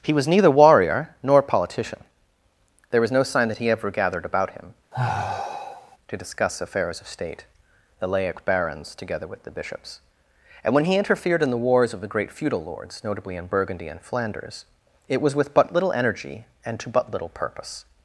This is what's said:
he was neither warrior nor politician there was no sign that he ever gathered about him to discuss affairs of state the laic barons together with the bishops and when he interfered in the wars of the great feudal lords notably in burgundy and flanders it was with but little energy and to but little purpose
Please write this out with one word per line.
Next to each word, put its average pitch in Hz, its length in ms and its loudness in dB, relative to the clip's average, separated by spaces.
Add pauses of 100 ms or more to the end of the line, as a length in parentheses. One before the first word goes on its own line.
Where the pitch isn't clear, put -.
he 156 100 0
was 143 140 2
neither 185 220 6
warrior 135 720 6
nor 139 220 6
politician - 560 -2 (880)
there 120 120 4
was 113 100 0
no 131 100 4
sign 127 280 2
that 107 100 -6
he 117 100 0
ever 110 220 0
gathered 92 340 -2
about 95 260 -2
him - 220 -18 (1400)
to 107 80 -10
discuss 90 440 -4
affairs 85 400 -4
of - 60 -20
state - 380 -12 (540)
the 92 80 -4
laic 95 380 -4
barons 82 500 -2
together 85 320 -8
with 101 160 -16
the - 80 -14
bishops - 500 -12 (600)
and 120 120 2
when 147 100 4
he 190 100 2
interfered 190 460 0
in 143 80 2
the 123 80 0
wars 123 360 2
of 95 80 -10
the 104 60 -8
great 104 240 -4
feudal 120 320 -4
lords - 400 -12
notably 101 320 -6
in 87 120 -8
burgundy 95 400 -2
and 80 120 -12
flanders - 640 -8 (420)
it 131 140 0
was 143 120 2
with 143 200 0
but - 180 6
little 180 220 2
energy 113 500 -4 (220)
and 113 140 -6
to - 100 -10
but 120 220 0
little 85 180 -6
purpose - 560 -10 (200)